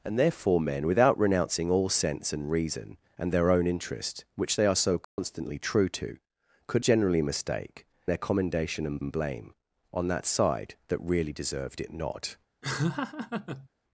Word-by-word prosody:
And 105 - -4
therefore 105 - +4
men, 70 -1 -1
without 90 - +7
renouncing 90 -4 +2
all 95 +1 +3
sense - - +1
and 75 -1 -4
reason, 80 -2 -2 0.2
and 85 +1 -3
their 90 0 +4
own 90 -1 +4
interest, 90 -1 -4
which - - +1
they 105 - +4
are 100 -2 +4
so 90 -1 +4
constantly 75 -2 -7
true 100 - +2
to, - - -7 0.5
could 120 0 +1
generally 100 -9 +5
mistake, 70 -1 -4 0.2
their - - 0
commendation 85 -5 -1
and 70 -1 -5
and 70 -1 -6
blame 75 -4 -5 0.4
on 90 -1 -1
that 90 -1 -2
side - - +1
that - - -1
really 85 -3 -1
deserved 65 -1 -5
it - - -8
not. - - -6
85 Hz, 155 wpm, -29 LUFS, 75-95 Hz, 0.5 s, without